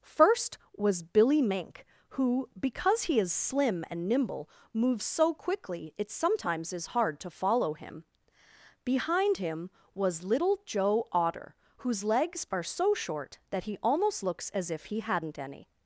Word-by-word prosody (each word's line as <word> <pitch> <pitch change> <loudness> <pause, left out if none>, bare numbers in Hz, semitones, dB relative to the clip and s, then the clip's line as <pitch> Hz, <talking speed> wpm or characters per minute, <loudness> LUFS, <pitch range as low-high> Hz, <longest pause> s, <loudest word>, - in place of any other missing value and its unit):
First 460 +10 +4 0.2
was 205 -4 +1
Billy 220 - +5
Mink, 195 -7 -3 0.3
who, 260 0 0
because 375 - +1
he 305 -9 +2
is 185 -4 +1
slim 240 - +3
and 170 +1 -6
nimble, 235 - -1 0.2
moves 235 -1 +1
so 325 0 +4
quickly 185 - -6
it 210 0 -4
sometimes 185 - 0
is 175 -2 -4
hard 220 -12 0
to 180 - -8
follow 190 0 0
him. 155 +1 -15 0.8
Behind 340 +10 +1
him 165 +1 -5 0.3
was 185 -3 0
Little 345 - +1
Joe 210 +3 0
Otter, 170 -1 -1 0.2
whose 235 -5 0
legs 305 +11 +1
are 185 -2 -2
so 365 - +2
short - - -6
that 190 -2 -4
he 210 -1 -7
almost 320 - +2
looks 180 -2 -3
as 190 -4 -2
if 160 -2 -6
he 215 - -5
hadn't 175 -8 -3
any. 140 0 -11
215 Hz, 155 wpm, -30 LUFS, 175-280 Hz, 0.8 s, Billy